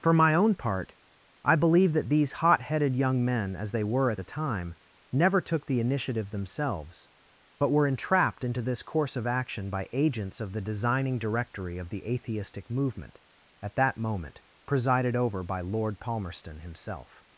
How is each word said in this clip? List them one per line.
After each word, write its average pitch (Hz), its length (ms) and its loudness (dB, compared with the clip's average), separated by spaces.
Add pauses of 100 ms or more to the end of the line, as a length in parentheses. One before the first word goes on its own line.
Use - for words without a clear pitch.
For 165 120 6
my 160 200 6
own 196 220 4
part, 95 400 -2 (500)
I 131 100 6
believe 165 380 6
that 113 160 0
these 147 340 2
hot 165 200 4
headed 147 320 0
young 131 280 2
men, 113 320 0
as 101 180 -4
they 110 120 0
were 123 260 2
at 104 120 -2
the 92 80 -8
time, 104 500 -4 (380)
never 175 280 4
took - 260 -4
the 131 120 0
initiative 117 540 -2
themselves, 98 800 -6 (500)
but 139 100 4
were 147 160 4
entrapped 139 580 0
into 123 160 -2
this 120 220 -2
course - 340 -2
of 117 120 -2
action 120 420 -2
by 95 220 -4
agents 113 480 -2
of 98 120 -6
the 98 140 -4
designing 120 540 0
Directory 104 580 -4
of 87 120 -8
the 101 160 -6
Atheistic 107 640 -6
movement, 120 520 -4 (420)
at 101 140 -8
that 131 200 2
moment 104 460 -6 (240)
presided 127 480 0
over 110 300 0
by 92 160 -4
Lord 104 400 -4
Palmerston 90 580 -8
himself. 82 680 -12 (140)